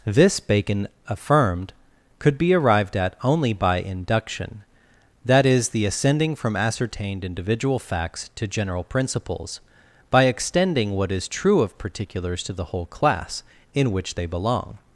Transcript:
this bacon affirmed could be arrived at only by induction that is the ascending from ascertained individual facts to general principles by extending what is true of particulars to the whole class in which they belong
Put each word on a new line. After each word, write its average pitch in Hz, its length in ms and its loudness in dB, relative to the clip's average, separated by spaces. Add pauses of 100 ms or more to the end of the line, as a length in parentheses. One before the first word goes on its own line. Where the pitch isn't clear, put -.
this 139 340 4
bacon 101 480 0 (200)
affirmed 101 640 0 (440)
could 143 200 2
be 175 160 4
arrived 107 440 4
at 92 260 0
only 135 300 2
by 92 240 2
induction 92 840 -4 (600)
that 131 220 4
is 127 240 4
the 107 160 0
ascending 147 500 0
from 110 200 -4
ascertained 101 680 -4
individual 107 540 -2
facts - 580 -6
to 110 120 -6
general 95 360 -4
principles - 760 -6 (500)
by 131 140 6
extending 131 720 0
what 95 160 0
is 95 160 -2
true 196 340 2
of 104 160 -2
particulars 90 680 -6
to 104 100 -8
the 90 120 -4
whole 85 220 -6
class - 560 -2 (300)
in 139 180 2
which 95 240 -4
they 87 100 -4
belong 98 520 -4 (180)